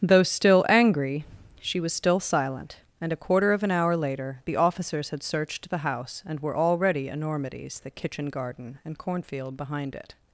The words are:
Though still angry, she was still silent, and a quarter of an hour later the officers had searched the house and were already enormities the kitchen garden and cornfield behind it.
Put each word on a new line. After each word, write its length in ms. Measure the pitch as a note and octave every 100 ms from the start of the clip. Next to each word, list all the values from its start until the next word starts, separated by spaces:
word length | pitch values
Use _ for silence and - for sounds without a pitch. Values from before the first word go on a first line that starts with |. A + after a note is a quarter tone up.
Though 200 | F3+ F#3
still 420 | F3+ - G3+ F#3 -
angry, 600 | A3+ A#3 D3 C3+ D3 D3+ - - -
she 200 | - F3+
was 140 | E3
still 260 | - F3+ F3+
silent, 600 | - D#3+ C3+ C3 - - _ _
and 140 | E3
a 40 | D#3+
quarter 360 | - F#3 G3+
of 80 | G#3
an 80 | G3+
hour 260 | F3 E3+
later 460 | E3+ D3 C3+ C3 C3
the 100 | -
officers 560 | C3+ E3+ - F3 D3+ D3
had 100 | C#3+
searched 480 | - D#3 D#3 - -
the 160 | F3
house 380 | D3 B2 B2+ -
and 140 | - D3+
were 180 | D3 -
already 540 | E3 F3 F#3+ D3 C3+
enormities 720 | D3 D#3 D3+ C3+ B2 C3 -
the 80 | C#3
kitchen 400 | - E3+ - C#3+
garden 480 | C#3 B2+ B2 A#2+ C#3 D#3+
and 120 | D3+
cornfield 600 | - F3+ - C3+ C3 C3+
behind 360 | C#3 D3 C#3
it. 200 | - - - _